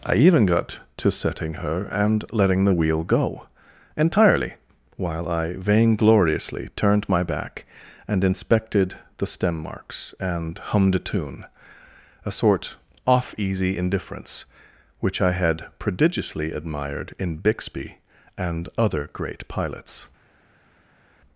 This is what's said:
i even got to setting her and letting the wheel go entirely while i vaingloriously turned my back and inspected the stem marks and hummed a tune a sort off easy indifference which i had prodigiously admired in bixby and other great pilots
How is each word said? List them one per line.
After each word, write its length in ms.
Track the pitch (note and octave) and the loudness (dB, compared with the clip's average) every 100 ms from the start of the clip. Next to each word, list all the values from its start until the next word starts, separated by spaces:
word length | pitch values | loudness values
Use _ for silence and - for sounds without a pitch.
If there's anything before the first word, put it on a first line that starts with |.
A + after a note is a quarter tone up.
i 120 | - | 2
even 320 | F#2 D#3+ E3 G2 | 4 6 6 4
got 320 | E2+ - - - - | 2 -2 -14 -14 -2
to 140 | G#2 | 0
setting 500 | - E2 - D#2+ D#2 | 2 -2 -2 -6 -4
her 240 | D2+ E2+ | -4 -4
and 400 | G2+ G2+ G#2 A2 - | -4 -2 0 0 -2
letting 340 | A2 F#2+ F#2+ | 0 2 4
the 80 | G2 | 4
wheel 300 | F2 D#2+ D#2 | 4 2 0
go 420 | E2 B2 B2+ - - _ _ _ _ | 0 0 0 -4 -16 _ _ _ _
entirely 600 | - E3 G3 G#3+ D#2+ B1+ - _ _ _ - | -2 0 4 4 4 -2 -8 _ _ _ -6
while 320 | F2+ D#2+ E2+ | -4 -2 -2
i 240 | E2 E2 | -2 -2
vaingloriously 1160 | F2+ F#2 G#2+ A2+ G#2+ G#2+ A2 E2+ D2+ - - - | -4 2 4 4 4 6 6 4 2 -4 -6 -8
turned 320 | - G#2 G#2 G2+ | -2 2 2 2
my 140 | F2+ | 0
back 440 | F2+ D2+ - - - - - - - | 0 -4 -6 -14 -20 -20 -20 -18 -4
and 160 | G2 | 2
inspected 720 | F#2 F#2 - A2+ - G2+ F#2+ - _ - | 2 0 2 0 2 0 0 -4 _ -6
the 100 | G2 | -4
stem 340 | - F2+ D#2+ | -2 -2 -2
marks 540 | D#2 - - - - - | -8 -12 -8 -6 -6 -4
and 380 | F#2+ E2+ E2 E2 | -4 -4 -6 -8
hummed 380 | - G#2+ G2 | -2 2 4
a 40 | F#2 | 2
tune 460 | - G2 D2 - - _ - - - - _ _ | -2 -4 -6 -10 -16 _ -20 -20 -20 -20 _ _
a 60 | G#2+ | -6
sort 460 | - A2+ F#2+ - - _ - | 2 2 2 -2 -14 _ -6
off 300 | - B2+ - | 2 2 0
easy 420 | - G2 F#2+ F#2 F#2 | -4 -4 0 0 0
indifference 680 | F2+ F#2+ - - - - - _ - _ _ _ | 0 -2 -4 -14 -6 -6 -6 _ -20 _ _ _
which 200 | F#2+ - | -4 0
i 120 | F#2 | 0
had 340 | F2+ E2+ D#2+ - _ | 2 0 -2 -6 _
prodigiously 720 | G#2+ F2+ E3+ F3 - - D#2 | -6 0 0 0 -6 -6 -6
admired 600 | D#2 E2 D2+ C#2+ C#2+ D#2+ - | -6 -6 -6 -6 -6 -10 -6
in 180 | F2+ D#2+ | -4 0
bixby 640 | G#2 A2 - C#2 C2 - _ _ _ - | 0 -2 -6 -8 -12 -14 _ _ _ -6
and 320 | F2+ E2 F2 - | -4 -4 -6 -2
other 320 | A2 D2+ D2 | 0 0 -6
great 380 | - D#2+ - - | -8 -10 -10 -10
pilots 580 | - D#2+ - - - - _ _ _ _ _ _ _ _ _ _ _ _ | -6 -6 -8 -8 -10 -10 _ _ _ _ _ _ _ _ _ _ _ _